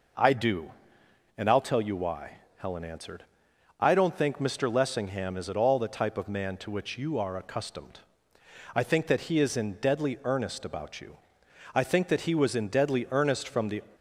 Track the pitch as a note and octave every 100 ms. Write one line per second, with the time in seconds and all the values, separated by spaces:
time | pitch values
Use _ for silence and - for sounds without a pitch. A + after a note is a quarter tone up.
0 | _ - B2 B2+ A#2 F2+ D2+ - - _
1 | _ _ _ - G#2+ C3 - B2 G#2 F#2+
2 | F2 D2+ C#2+ - _ _ G2 F2 E2 D#2+
3 | - F2 - _ _ _ _ _ C#3 F#3
4 | F#3 - D3 C3 C#3 - C3 A#2 C3 -
5 | G2 G2 F#2 F#2 F2+ F#2+ B2 C3+ A2 -
6 | A2 G#2+ F#2+ G2+ F#2+ F#2 - G2+ - -
7 | D3 C#3 G2 F#2 - A2+ - - C2 -
8 | _ _ _ _ - - - - B2+ D#3+
9 | D#3 C3 - D#3+ C#3 B2 G#2+ F#2+ C3+ C#3+
10 | D3+ A#2 B2 C3+ G2+ - F2+ D#2+ D2 -
11 | - D2+ _ _ _ - - - C3+ F3+
12 | F3+ D3+ - E3 C3 A#2+ G#2 C3 D3 C3
13 | A2+ C3 D3 B2+ - A#2+ G#2+ G#2 - -